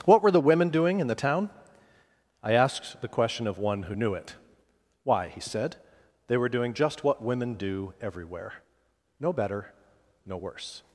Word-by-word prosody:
What 220 -1 +10
were 210 - +8
the 175 -2 +7
women 160 +4 +6
doing 170 +4 +3
in 170 - 0
the 115 - 0
town? 150 - 0 0.9
I 110 - 0
asked 130 +3 +2
the - - -6
question 115 0 0
of 100 -3 -4
one 100 -1 -1
who 105 - -8
knew 105 -1 -1
it. - - -10 0.7
"Why," - - +2
he - - -16
said, - - -4 0.5
"they 120 0 +2
were 125 0 +2
doing 120 -1 -1
just 150 +3 0
what 140 -5 +2
women 120 0 -2
do 95 -1 -6
everywhere, 90 -2 -10 0.7
no 175 +5 0
better, 100 - -4 0.5
no - - -9
worse. - - -10
120 Hz, 175 wpm, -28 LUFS, 105-155 Hz, 0.9 s, What